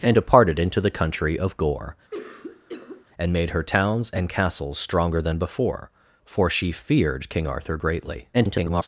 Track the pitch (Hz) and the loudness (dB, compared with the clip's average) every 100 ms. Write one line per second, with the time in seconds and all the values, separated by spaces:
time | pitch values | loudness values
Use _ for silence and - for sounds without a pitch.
0 | 147 113 - 131 98 76 90 104 101 - | 4 2 6 6 6 2 0 2 0 0
1 | 80 - 78 80 95 - 78 69 - - | -2 0 -2 0 -2 0 -2 -2 -8 -14
2 | _ 415 - - 392 - _ - - - | _ -12 -12 -16 -18 -18 _ -18 -16 -20
3 | _ - 87 87 85 87 78 98 101 113 | _ -4 0 0 0 -2 0 2 2 0
4 | 113 92 90 - 92 - 71 - - 90 | -2 -4 -2 0 0 0 -4 -6 -2 0
5 | 85 82 80 80 87 - 117 60 - _ | 2 0 0 -2 -2 -2 -2 -2 -12 _
6 | _ _ - - 90 - 90 82 - 147 | _ _ -8 0 0 2 -2 -6 0 2
7 | 78 67 - 87 78 65 - 80 80 82 | 2 -2 -4 -4 -4 -6 -6 -4 -2 -2
8 | - 78 - 120 107 95 85 85 | -6 -12 -2 0 2 0 0 0